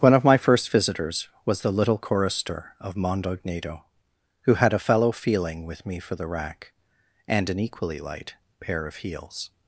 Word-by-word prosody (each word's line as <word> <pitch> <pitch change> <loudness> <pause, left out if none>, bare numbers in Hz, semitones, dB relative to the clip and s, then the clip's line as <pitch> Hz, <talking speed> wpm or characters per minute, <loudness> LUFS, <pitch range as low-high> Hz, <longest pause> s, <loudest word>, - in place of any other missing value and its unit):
One 130 -1 +10
of 135 - +5
my 135 -1 +10
first 125 -1 +4
visitors 85 -6 +1 0.2
was - - 0
the 105 - +1
little 105 +2 +2
chorister 100 -1 -2
of 95 -1 -9
Mondognedo, 90 -2 -4 0.6
who - - +7
had - - +5
a - - +2
fellow 115 +1 +4
feeling 85 -8 -2
with 80 -2 -12
me 90 -3 -7
for - - -8
the 80 - -8
rack, 80 -2 -8 0.6
and 105 -3 +1
an 95 0 -3
equally 90 -8 -5
light - - -11 0.3
pair 80 -1 -4
of 75 - -12
heels. - - -9
95 Hz, 175 wpm, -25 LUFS, 85-110 Hz, 0.6 s, One